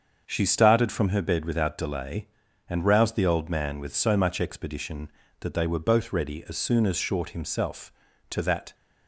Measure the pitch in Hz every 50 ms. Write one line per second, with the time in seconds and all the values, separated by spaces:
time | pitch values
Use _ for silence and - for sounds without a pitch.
0 | _ _ _ _ _ - - - 101 - - - 117 107 110 110 120 113 - -
1 | 110 92 95 101 85 92 90 82 78 82 76 80 78 76 - - 82 73 71 67
2 | 65 69 73 107 - _ _ _ _ _ _ _ _ - 90 87 85 101 104 107
3 | 117 113 - - 95 87 85 82 80 78 85 78 73 71 71 73 71 71 - -
4 | - 113 107 101 95 87 - - 90 82 - - - 76 76 71 - - 80 73
5 | 76 - _ _ _ _ _ _ - 87 - 87 82 82 85 82 80 113 113 117
6 | - - - 87 76 73 73 78 - - 85 - - - 120 117 113 98 87 -
7 | - - 104 90 82 - - 85 80 - - - 101 76 - - - - _ _
8 | _ _ _ _ _ _ - - 85 90 87 85 - - - _ _ _ _ _
9 | _